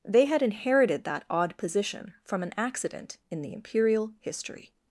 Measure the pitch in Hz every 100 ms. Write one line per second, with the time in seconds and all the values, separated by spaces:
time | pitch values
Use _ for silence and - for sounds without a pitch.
0 | - 226 277 302 247 208 254 269 233 143
1 | - 147 - 165 175 - 170 202 202 -
2 | - - - 190 180 - 240 - - -
3 | - - _ 165 143 214 - 220 220 220
4 | 220 220 - - - - - _ _